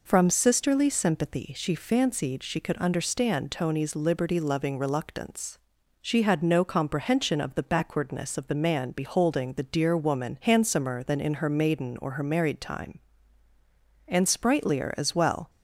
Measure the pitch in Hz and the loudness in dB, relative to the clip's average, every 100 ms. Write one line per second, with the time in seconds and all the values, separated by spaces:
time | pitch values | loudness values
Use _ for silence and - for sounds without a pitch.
0 | - 190 180 - 247 247 285 277 285 - | 6 6 6 6 4 4 2 2 2 2
1 | 180 160 - 131 - 139 - 160 - 233 | 0 0 -4 -6 -8 -8 -4 -4 0 2
2 | 262 - 139 131 - 160 - - 175 175 | 2 0 -4 -6 -6 -6 -4 -2 0 0
3 | - - 240 151 131 - 160 156 151 156 | -2 0 0 0 -2 -2 -2 0 -2 0
4 | 156 170 170 175 151 139 143 135 135 147 | 0 0 0 0 0 -2 -2 -2 -2 -2
5 | - - - - - - _ _ _ _ | -4 -10 -10 -10 -12 -14 _ _ _ _
6 | - 233 214 170 165 170 180 180 151 147 | 0 2 4 2 4 4 4 0 0 -2
7 | - 254 - 151 139 - 151 175 170 151 | 0 0 2 -2 -2 -4 0 -2 0 -4
8 | 143 127 131 - 135 147 165 151 127 - | -4 -6 -6 -8 -4 -2 0 0 -2 -6
9 | 131 185 175 147 127 131 131 165 160 170 | -2 2 2 2 -4 -6 -4 0 2 2
10 | 151 135 120 - - 226 220 165 131 123 | 0 -2 -4 -4 2 4 4 0 -2 -6
11 | 127 143 151 147 151 147 156 151 127 123 | -2 -2 0 -2 0 2 2 0 -4 -6
12 | 135 135 143 165 160 131 - - 82 - | -8 -6 -2 0 0 -2 -8 -10 -10 -16
13 | _ _ _ _ _ _ _ _ _ _ | _ _ _ _ _ _ _ _ _ _
14 | - 180 185 - 233 294 208 139 - - | -2 0 2 2 2 2 2 -2 -2 -4
15 | 147 175 160 - - _ | -2 2 2 0 -8 _